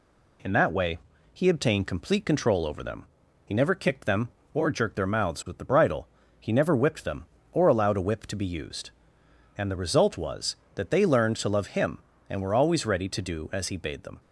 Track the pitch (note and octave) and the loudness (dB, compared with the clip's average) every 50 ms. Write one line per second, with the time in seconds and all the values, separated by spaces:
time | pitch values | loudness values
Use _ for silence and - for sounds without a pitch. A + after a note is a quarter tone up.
0 | _ _ _ _ _ _ _ _ - G#2 G2 B2+ F3+ D3 E2 F#2 F2+ E2+ E2 - | _ _ _ _ _ _ _ _ -6 0 2 2 2 4 2 0 0 0 -2 -6
1 | - _ _ _ _ _ _ - F3+ F3+ F3+ D3 - B2+ G#2 G2+ F#2+ - F#2+ F2 | -10 _ _ _ _ _ _ 0 2 2 2 4 2 2 2 2 0 -2 -4 -8
2 | - - G3 G#3 - - D#3+ C3+ - A#2+ G2+ F2+ D#2+ D2+ C#2+ - B1 A#1 A1 G#1 | -2 -2 -2 -2 2 0 -2 0 2 2 2 2 0 -2 -6 -6 -8 -8 -10 -10
3 | - _ _ _ _ _ _ _ _ _ G2+ A2 C#3 E3+ F#3+ - - F3 C#3+ - | -14 _ _ _ _ _ _ _ _ _ 0 0 2 2 0 0 0 -2 -2 -2
4 | - - G2 G#2 B2 A#2+ _ _ _ _ _ D3 D#3+ D#3+ A#2+ - A#2+ G2 - - | -2 0 0 0 0 -4 _ _ _ _ _ -2 -2 0 0 0 -2 -2 0 -2
5 | F#2+ F#2+ G#2+ A2 G#2 E2+ D#2 - - F2+ F2 - - - B2 D3+ D#3 G2+ D#2 C#2 | -2 0 0 0 0 -2 -4 -6 -10 -12 -12 -12 -4 2 4 4 4 4 2 -4
6 | - _ _ _ _ _ _ _ - - G#2+ B2+ D#3 F3 D#3+ A2+ B2 D#3+ - - | -8 _ _ _ _ _ _ _ -4 0 2 2 4 4 2 2 2 0 0 -2
7 | - F2 D2 - - _ _ _ _ _ - D#3 F3+ F3 B2+ A2 G#2 G#2 G#2 G2 | -8 -8 -8 -8 -12 _ _ _ _ _ 0 2 4 4 4 4 4 2 2 2
8 | F2 G2 A2 - - - - G2+ G2+ F2+ F2 D#2 C2 - - - - - _ _ | 0 -2 -2 -4 -6 -10 -6 -6 -4 -4 -4 -6 -8 -10 -12 -14 -14 -14 _ _
9 | _ _ _ _ _ _ _ _ _ _ _ - G2+ G2+ F#2+ F2+ F#2 E2+ - D3 | _ _ _ _ _ _ _ _ _ _ _ -6 -4 -4 -2 -4 -4 2 4 4
10 | G3+ G#3 - - D#2+ C#2+ A#1 G1+ - - - _ _ _ _ - G2+ - - F#3 | 4 4 0 -4 -8 -8 -8 -6 -8 -8 -8 _ _ _ _ -8 -4 0 2 2
11 | G#3 F#3 C#3 A#2+ A2+ A2 A2+ - - A2 G2+ G#2 G2+ - - G3 D#3 F2 - - | 4 4 4 4 4 2 0 -2 -2 0 0 0 -2 -2 -2 -2 -2 -2 -4 -10
12 | _ _ _ _ _ _ G2 G2 F#2+ F#2+ G#2 A#2+ C#3+ E3 F3 D3 - A2 G2 F2 | _ _ _ _ _ _ -6 -4 -2 0 2 2 4 2 2 0 0 0 0 0
13 | F#2+ F#2+ - - F#2+ F#2 F2 D#2 D#2 - - G2 F2+ - G2+ E2+ - D#2 C#2+ C2 | -2 -4 -6 -6 -6 -6 -6 -6 -8 -6 -6 -6 -6 -6 -8 -6 -6 -8 -8 -8
14 | - - - - _ _ | -12 -16 -16 -18 _ _